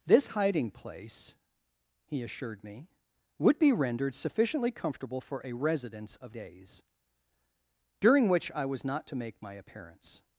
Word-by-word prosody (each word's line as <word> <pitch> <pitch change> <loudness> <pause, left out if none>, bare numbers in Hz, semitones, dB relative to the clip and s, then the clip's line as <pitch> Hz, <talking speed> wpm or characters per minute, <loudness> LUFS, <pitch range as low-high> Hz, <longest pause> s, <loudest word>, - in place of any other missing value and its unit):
This 260 - +6
hiding 195 - 0
place, - - -12 0.7
he 145 -5 -4
assured 115 -3 -9
me, 105 - -14 0.5
would 300 - +5
be 305 -4 +7
rendered 135 - -1
sufficiently 240 +2 0
comfortable 130 - -6
for 135 +1 -8
a 130 - -8
residence 120 -6 -3
of 115 - -17
days, 95 -5 -14 1.2
during 245 +2 +7
which 180 -2 +2
I 135 - -3
was 135 -1 -5
not 135 +3 -4
to 140 - -8
make 115 -4 -7
my 100 -2 -12
appearance. 100 -1 -15
135 Hz, 145 wpm, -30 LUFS, 115-190 Hz, 1.2 s, be